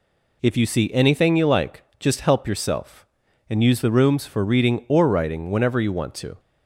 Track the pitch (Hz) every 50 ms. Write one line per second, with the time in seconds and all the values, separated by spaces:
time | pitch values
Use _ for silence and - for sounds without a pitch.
0 | _ _ _ _ _ _ _ _ - 120 - 123 117 - - 123 107 104 - 123
1 | 131 135 147 - 165 165 165 160 160 151 135 95 78 - - - _ _ _ _
2 | - 143 127 - - 165 139 123 - - 101 - - - 82 62 - - - -
3 | _ _ _ _ _ _ _ _ _ _ 110 107 117 123 123 - - 117 110 123
4 | 131 139 143 139 - - - 110 98 101 120 123 120 120 120 113 - - 139 165
5 | 175 143 101 87 80 78 80 80 82 87 101 110 123 123 123 123 110 104 92 87
6 | 76 64 - - - 65 - - _ _ _ _ _